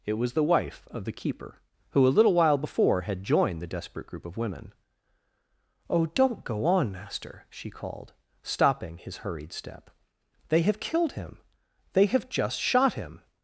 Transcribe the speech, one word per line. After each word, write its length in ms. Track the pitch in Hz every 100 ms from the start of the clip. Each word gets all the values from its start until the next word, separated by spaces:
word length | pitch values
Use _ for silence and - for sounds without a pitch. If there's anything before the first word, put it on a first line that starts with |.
It 80 | -
was 200 | 107 123
the 100 | 156
wife 440 | 151 156 87 - -
of 160 | 120
the 60 | 101
Keeper 460 | - 160 - - - _ _ _
who 160 | 143 127
a 80 |
little 180 | 151 226
while 240 | 175 160 143
before 440 | 139 - 180 95
had 220 | 87 95
joined 380 | 101 160 135 82
the 60 | 85
desperate 400 | 90 - - -
group 180 | 85
of 140 | 85 87
women. 340 | 113 76 - _ _ _ _ _ _ _ _ _ _ _ -
"Oh, 160 | 170 165
don't 400 | - 262 226 -
go 180 | 107
on, 260 | 135 185 117
Master," 560 | 90 95 - - 98 _
she 200 | - 110
called 440 | - 98 - - _ _ _
stopping 540 | - - 151 135 85 82
his 220 | - -
hurried 340 | 104 80 80
step. 380 | - - - - _ _ _ _ _ _
"They 140 | 165
have 180 | 165 208
killed 320 | - 330 339
him.... 300 | - 82 - _ _ _ _ _
They 140 | 190 196
have 240 | 240 -
just 280 | - 107 -
shot 360 | - 247 262
him." 300 | - 78 85 _ _